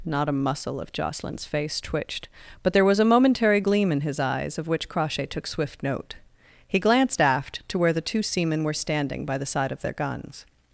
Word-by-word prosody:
Not 150 -3 -1
a 145 - 0
muscle 135 0 -2
of - - -11
Jocelyn's - - -6
face 150 0 -3
twitched, - - -5 0.4
but 185 - +2
there 195 -1 +7
was 200 +1 +5
a 220 - +6
momentary 230 -3 +6
gleam 200 -2 +2
in 140 -1 0
his 150 -1 -4
eyes 135 +3 -2
of 160 0 -6
which 160 -1 -1
Crawshay 155 -4 -2
took - - -8
swift - - -5
note. - - -5 0.5
He 195 - +2
glanced 245 +2 +4
aft 135 -2 +2
to 190 - -3
where 170 -1 +4
the 165 - -2
two 220 +6 -1
seamen 160 -6 0
were 155 0 -1
standing 150 -3 -2
by 135 -1 -2
the 140 - -6
side 135 -1 -1
of - - -8
their - - -4
guns. - - -7
160 Hz, 210 wpm, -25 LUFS, 145-200 Hz, 0.5 s, there